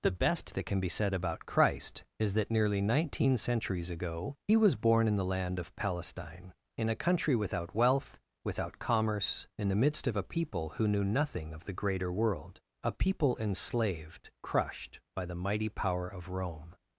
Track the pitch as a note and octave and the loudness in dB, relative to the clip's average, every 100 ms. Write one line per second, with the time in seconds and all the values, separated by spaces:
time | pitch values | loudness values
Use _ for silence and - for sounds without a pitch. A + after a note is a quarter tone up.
0 | G2 F2+ C3+ - - - - G2 F#2 - | -2 2 0 0 -2 -6 -2 0 0 0
1 | G2+ F2+ F2 E2 - - C3+ C#2+ - - | 0 0 -2 -6 -2 2 2 2 -8 -10
2 | - _ G#2+ G2+ G2+ A2 G#2+ G2+ G2+ C3 | -16 _ 0 0 0 2 2 2 2 0
3 | E3 - C3+ B2+ - A#2+ - F2+ F2 E2+ | -2 2 2 4 2 0 0 -2 -2 -2
4 | F2 E2 F#2+ C#3+ - A3 G#3+ A2+ A#2 A2+ | -2 -2 -6 -6 2 4 6 4 4 4
5 | A2+ G2+ F#2 F#2 F#2 F2+ F2 - G2+ F2 | 4 2 2 0 0 -2 -6 -4 -2 -2
6 | - - E2+ F2 F#2 - _ - A2+ A2+ | -4 -6 -10 -12 -14 -18 _ -4 -2 0
7 | - F3+ - A#2+ G2+ F#2+ E2+ G#2+ B2 C3+ | 0 2 2 2 0 -2 -2 2 4 4
8 | - - _ _ G#2 - - - - A2+ | -2 -20 _ _ -6 -4 -4 -6 0 2
9 | A2 G#2+ - - - - G2+ G2 C#3 D3 | 2 0 -4 -6 -10 -4 0 2 2 2
10 | C3 G2+ - E3+ E3 F2 D#2+ - A2 G2+ | 0 -2 -2 -4 -2 -2 -4 0 2 2
11 | G2 A#2 D3 - D#2 D#2 - F#2 G2+ F#2 | 2 0 0 -4 -6 -8 -8 -4 -2 0
12 | F2+ F#2 A2+ E2+ E2+ - _ _ A#2 - | -2 0 0 0 -6 -16 _ _ -6 2
13 | F#3+ - C#3 - G#2+ F#2+ - A#2+ A2 E2 | 0 4 2 2 0 0 0 0 0 -2
14 | D#2 - - _ - C#3 E2+ - - - | -8 -16 -20 _ -2 -2 -2 -8 -12 -16
15 | _ - F2+ F2 F#2+ G#2+ G#2+ - G2 F2+ | _ -6 -4 -2 -2 0 -2 -2 0 0
16 | F2+ F#2 F2+ F#2 F2+ D#2+ D#2+ - _ | -2 -8 -6 -4 -4 -6 -14 -18 _